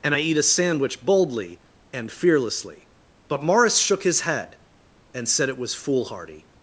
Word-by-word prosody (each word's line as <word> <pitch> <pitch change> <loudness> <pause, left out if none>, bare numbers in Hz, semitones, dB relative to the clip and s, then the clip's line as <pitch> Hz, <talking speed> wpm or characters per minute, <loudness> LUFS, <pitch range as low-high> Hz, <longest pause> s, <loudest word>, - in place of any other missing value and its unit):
And 145 0 +2
I 145 - +2
eat 160 0 -1
a 150 - +2
sandwich 155 -1 +1
boldly 125 - 0 0.3
and 115 -4 -9
fearlessly, 160 -4 -1 0.4
but - - -5
Morris 230 +7 +4
shook 200 -5 +1
his 180 -2 +3
head - - -5 0.6
and 125 -2 -9
said 135 - +2
it 130 -1 -7
was 125 -2 -5
foolhardy. 85 - -6
145 Hz, 165 wpm, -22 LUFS, 120-180 Hz, 0.6 s, Morris